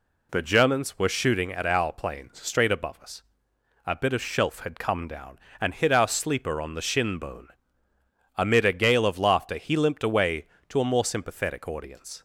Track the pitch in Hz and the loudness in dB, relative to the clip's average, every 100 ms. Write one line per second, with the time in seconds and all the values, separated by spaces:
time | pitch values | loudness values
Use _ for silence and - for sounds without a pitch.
0 | _ _ _ 92 78 107 131 135 139 - | _ _ _ -6 2 4 6 2 -4 -2
1 | 95 - 131 101 90 90 87 90 80 - | 0 2 0 2 -2 -4 0 2 0 -4
2 | 92 71 64 - - - 113 92 78 - | -6 -6 -14 -12 -4 0 2 0 -4 -10
3 | - - _ _ _ _ _ _ - 87 | -18 -20 _ _ _ _ _ _ -6 -2
4 | 131 127 - - 80 - 87 82 - 87 | -2 -2 -4 0 0 -2 -12 -6 -4 -2
5 | 82 73 67 65 - - 92 - 160 127 | -4 -10 -14 -20 -20 -4 -4 0 4 4
6 | 110 - 156 139 - 76 78 80 - 139 | 4 0 -2 -2 -2 -4 -4 -6 -2 0
7 | 113 87 73 60 62 _ _ _ _ _ | 0 -4 -8 -12 -18 _ _ _ _ _
8 | _ _ _ - 98 117 104 90 110 120 | _ _ _ -2 2 4 4 2 4 4
9 | 107 87 101 87 - 85 - 156 151 147 | 2 2 4 4 0 -10 -2 0 0 0
10 | 110 107 90 78 - _ _ 139 127 123 | 0 2 2 -2 -8 _ _ -2 2 0
11 | 117 110 - - 87 67 - 78 69 65 | 0 -4 -8 -6 -6 -4 -8 -10 -10 -18
12 | - - | -18 -16